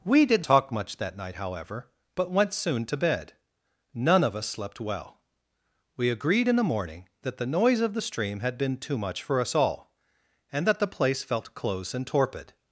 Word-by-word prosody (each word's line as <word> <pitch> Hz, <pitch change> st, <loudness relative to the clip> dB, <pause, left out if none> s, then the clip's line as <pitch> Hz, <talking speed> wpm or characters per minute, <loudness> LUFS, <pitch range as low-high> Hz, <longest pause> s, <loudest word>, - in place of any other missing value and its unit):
We 285 Hz, +10 st, +7 dB
did 225 Hz, -8 st, +4 dB
talk 135 Hz, -2 st, +5 dB
much 105 Hz, -3 st, -5 dB
that 95 Hz, 0 st, -5 dB
night, 90 Hz, -2 st, -9 dB
however, 95 Hz, -, -8 dB, 0.3 s
but 180 Hz, -1 st, -1 dB
went 200 Hz, +2 st, +3 dB
soon 170 Hz, -, -1 dB
to 145 Hz, +5 st, -3 dB
bed. 165 Hz, +1 st, 0 dB, 0.6 s
None 170 Hz, +9 st, +5 dB
of 115 Hz, -, +1 dB
us 105 Hz, +1 st, -4 dB
slept 100 Hz, +1 st, -7 dB
well. 105 Hz, -4 st, -7 dB, 0.8 s
We 120 Hz, 0 st, +1 dB
agreed 180 Hz, -, +2 dB
in 245 Hz, -, +5 dB
the 240 Hz, -, +4 dB
morning 90 Hz, -, -3 dB
that 130 Hz, -1 st, -6 dB
the 120 Hz, -, -3 dB
noise 225 Hz, -, +4 dB
of 225 Hz, -2 st, +1 dB
the 225 Hz, -, -2 dB
stream 100 Hz, -, -3 dB
had 125 Hz, 0 st, -3 dB
been 135 Hz, -2 st, -1 dB
too 140 Hz, 0 st, -4 dB
much 95 Hz, -4 st, -4 dB
for 135 Hz, -3 st, 0 dB
us 125 Hz, -, -1 dB
all, -, -, +1 dB, 0.6 s
and 145 Hz, +4 st, -2 dB
that 215 Hz, 0 st, +4 dB
the 205 Hz, -, +2 dB
place 135 Hz, -7 st, 0 dB
felt 115 Hz, -3 st, -4 dB
close 95 Hz, +1 st, -4 dB
and 130 Hz, +1 st, -4 dB
torpid. 135 Hz, -2 st, -1 dB
130 Hz, 205 wpm, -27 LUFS, -, 0.8 s, We